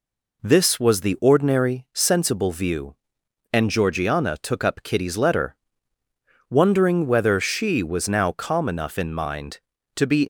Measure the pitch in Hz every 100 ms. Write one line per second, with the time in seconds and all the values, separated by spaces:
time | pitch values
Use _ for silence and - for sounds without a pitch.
0 | _ _ _ _ 104 165 175 - 120 101
1 | 98 90 127 139 143 131 127 127 - -
2 | - 175 170 104 95 85 92 78 69 -
3 | _ _ _ _ _ 117 113 113 98 90
4 | 92 165 117 76 - 120 101 - - 107
5 | 90 90 151 110 65 _ _ _ _ _
6 | _ _ _ _ _ 127 190 190 185 175
7 | 143 120 107 95 - - 214 147 80 87
8 | 101 104 92 - - 160 139 85 76 -
9 | 82 80 78 73 73 - _ _ _ -
10 | 139 151